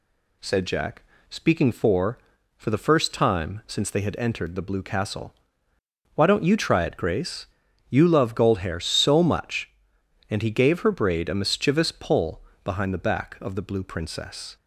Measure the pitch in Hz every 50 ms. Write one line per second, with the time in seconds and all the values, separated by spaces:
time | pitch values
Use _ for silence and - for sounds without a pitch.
0 | _ _ _ _ _ _ _ _ - - - 98 90 - 92 76 76 80 - -
1 | _ _ _ _ _ _ - - _ 165 160 - 160 123 - - - 117 98 90
2 | 90 104 123 _ _ _ _ _ _ _ _ _ - 113 107 101 - - 156 160
3 | - - - - 151 123 98 85 78 - 98 107 _ - - - 104 - - 104
4 | 98 104 - - 120 117 110 - 90 82 87 95 82 92 95 95 92 - - 95
5 | 98 - - - - - _ _ _ _ _ _ _ _ _ _ _ _ _ _
6 | _ _ _ - 151 180 208 - - 170 214 214 - - 120 92 82 78 - -
7 | - 87 87 120 180 - - - - _ _ _ _ _ _ _ _ _ 120 131
8 | 165 175 165 147 127 110 113 - 117 117 113 92 90 95 82 87 - - - -
9 | - 156 143 160 180 151 101 80 - - - - - _ _ _ _ _ _ _
10 | _ _ _ _ _ _ 110 104 107 110 104 - 127 143 170 175 - 220 196 -
11 | 113 95 85 82 85 - 80 98 98 - - - - 147 139 160 165 - - -
12 | - - 165 113 85 80 - - - - _ _ _ 104 95 98 98 95 95 85
13 | - 110 95 - - - - - - - 92 98 85 - 98 95 95 - - 85
14 | 82 - - - 78 - - - - - - _ _